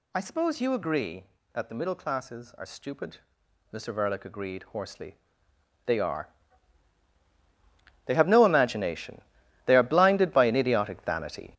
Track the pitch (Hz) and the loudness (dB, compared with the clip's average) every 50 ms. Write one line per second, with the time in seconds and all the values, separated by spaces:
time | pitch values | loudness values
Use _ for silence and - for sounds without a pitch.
0 | _ _ _ 185 190 - - 320 330 339 294 - 240 262 262 226 - 160 156 147 | _ _ _ -8 -8 -6 -4 -2 -2 -2 -2 -2 -4 -4 -4 -4 -4 -2 -2 -2
1 | 110 85 82 92 92 _ _ _ _ _ _ 120 110 - 117 117 165 185 185 185 | -2 -4 -8 -12 -18 _ _ _ _ _ _ -8 -8 -8 -8 -6 -6 -6 -6 -6
2 | - 156 139 131 - - 123 117 120 - - - 92 - - - - 143 143 - | -6 -6 -6 -6 -6 -10 -16 -16 -16 -18 -16 -16 -16 -16 -16 -14 -12 -12 -10 -10
3 | - 80 - - _ _ _ _ _ _ _ _ _ _ - 107 - - 104 107 | -12 -12 -12 -20 _ _ _ _ _ _ _ _ _ _ -14 -12 -10 -8 -4 -2
4 | 104 101 98 95 - 95 98 104 98 95 92 95 - _ - 110 98 - - _ | -2 -2 -2 -4 -8 -14 -10 -10 -8 -8 -10 -12 -14 _ -10 -10 -10 -10 -12 _
5 | 80 82 - _ _ _ _ _ _ _ _ _ _ _ _ _ _ - 120 107 | -16 -16 -16 _ _ _ _ _ _ _ _ _ _ _ _ _ _ -2 -2 0
6 | 95 85 71 76 76 - _ _ _ _ _ _ _ _ _ _ _ _ _ _ | 0 -4 -4 -6 -10 -14 _ _ _ _ _ _ _ _ _ _ _ _ _ _
7 | _ _ _ _ _ _ _ _ _ _ _ _ _ _ _ _ _ - _ _ | _ _ _ _ _ _ _ _ _ _ _ _ _ _ _ _ _ -20 _ _
8 | _ - 127 160 151 170 214 240 233 190 160 143 127 117 - 110 98 87 80 - | _ -2 2 2 4 6 6 6 6 8 6 4 4 2 0 -4 -4 -4 -4 -6
9 | - - - - _ _ _ _ _ _ _ _ _ - 131 127 120 123 151 170 | -12 -16 -18 -20 _ _ _ _ _ _ _ _ _ 4 4 4 4 4 4 4
10 | 185 190 196 190 190 165 - 135 127 117 110 135 127 127 120 104 104 - 92 - | 4 4 4 2 0 2 4 4 4 4 2 0 0 2 0 0 0 -4 -8 -8
11 | _ - 82 80 78 76 - - - - - | _ -6 -6 -4 -6 -10 -12 -14 -16 -16 -18